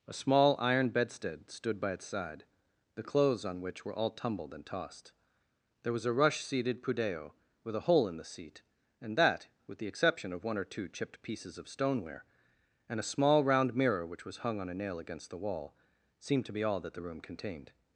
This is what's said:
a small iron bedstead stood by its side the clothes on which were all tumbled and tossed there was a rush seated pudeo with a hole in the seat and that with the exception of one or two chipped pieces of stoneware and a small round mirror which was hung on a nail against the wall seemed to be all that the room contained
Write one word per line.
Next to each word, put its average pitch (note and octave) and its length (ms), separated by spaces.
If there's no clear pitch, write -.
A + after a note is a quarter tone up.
a - 60
small C#3 460
iron B2+ 300
bedstead G#2+ 600
stood G#2+ 280
by G2 120
its F2+ 140
side F2 400
the A2 80
clothes C3+ 420
on F2+ 160
which F2+ 240
were G2+ 80
all A2 160
tumbled F2 440
and D2+ 120
tossed - 480
there A#2+ 100
was A2+ 120
a A#2+ 80
rush D3 300
seated B2 380
pudeo G2+ 520
with A2 120
a G#2+ 60
hole D#3 260
in E2+ 100
the D#2+ 80
seat - 380
and A2+ 180
that C#3 300
with G2+ 100
the G#2+ 100
exception G2+ 460
of F2 100
one A2 140
or F#2+ 80
two - 240
chipped - 320
pieces F#2 360
of F2 120
stoneware A2+ 560
and A2+ 100
a - 140
small D3 300
round C3 320
mirror A#2 300
which E2+ 200
was - 120
hung A2 220
on F#2 100
a F2+ 40
nail F#2+ 260
against D#2+ 300
the F#2 80
wall F2 380
seemed C3+ 280
to G#2+ 60
be G#2+ 100
all G#2 160
that E2 140
the F2 80
room E2+ 200
contained E2+ 500